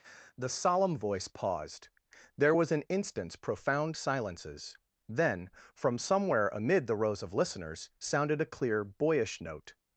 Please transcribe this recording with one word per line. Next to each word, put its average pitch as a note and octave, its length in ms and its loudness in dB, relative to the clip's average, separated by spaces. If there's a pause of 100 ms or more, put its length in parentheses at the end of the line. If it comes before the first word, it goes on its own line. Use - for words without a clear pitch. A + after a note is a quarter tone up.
(340)
The B2+ 140 -4
solemn F3+ 480 2
voice G2+ 300 -2
paused. E2 600 -4 (460)
There D3 200 6
was E3 180 4
an D3+ 160 2
instant's F3+ 480 -4
profound C#3+ 640 -2
silences. F#2+ 800 -6 (320)
Then, A2 400 0 (240)
from A#2+ 240 2
somewhere E3+ 520 2
amid C3 360 2
the A2 100 2
rows G#2+ 280 0
of F2+ 100 -10
listeners, F#2+ 640 -4
sounded D3+ 420 0
a D#3+ 60 2
clear, G#2+ 380 0
boyish A#2+ 580 0
note. D#2+ 320 -12 (240)